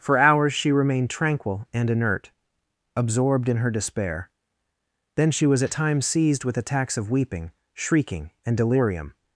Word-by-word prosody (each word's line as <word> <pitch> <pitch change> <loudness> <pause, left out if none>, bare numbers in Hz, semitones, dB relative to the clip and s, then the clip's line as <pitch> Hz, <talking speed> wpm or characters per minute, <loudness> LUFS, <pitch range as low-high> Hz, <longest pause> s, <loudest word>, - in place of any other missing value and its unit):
For 140 -1 +3
hours 150 +1 +6
she 145 +3 +1
remained 135 -4 +1
tranquil 125 -10 -2
and 120 0 -1
inert, 115 -4 -1 0.6
absorbed 125 +2 +1
in 125 -2 +1
her 120 +1 0
despair; 100 -6 -4 0.8
then 155 +1 +3
she 155 +1 +1
was 140 -2 +4
at 135 - -1
times 150 -4 0
seized 150 -4 +2
with 125 -1 -2
attacks 130 -1 -2
of 105 -2 -6
weeping, 95 -11 -3 0.2
shrieking 95 - -2
and 115 0 -1
delirium. 115 - 0
125 Hz, 155 wpm, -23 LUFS, 115-140 Hz, 0.8 s, hours